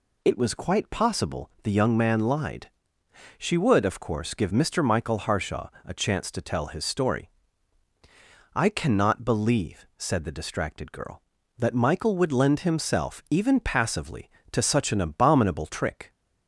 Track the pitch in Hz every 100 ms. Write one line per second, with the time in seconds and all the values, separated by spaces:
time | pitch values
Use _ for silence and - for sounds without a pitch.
0 | _ _ - - 120 - - 196 - -
1 | 233 202 82 65 65 _ 110 101 110 113
2 | 113 113 110 147 135 - - _ _ _
3 | _ - - _ - 170 220 185 98 -
4 | - 73 78 - 95 104 160 - 135 110
5 | - 107 - 101 - 78 - - - -
6 | - 95 - - - 90 73 78 - -
7 | 131 67 - _ _ _ _ _ _ _
8 | _ _ - - _ - - - 156 101
9 | 101 - 120 107 107 120 85 - - _
10 | - 92 78 73 - - 78 - 76 -
11 | - - _ _ _ - 117 120 120 175
12 | 226 185 175 127 139 143 180 160 - 104
13 | 67 - _ 156 226 269 - 135 113 -
14 | 69 - - _ - - - 147 - 104
15 | 85 - 131 151 101 76 78 - - -
16 | - _ _ _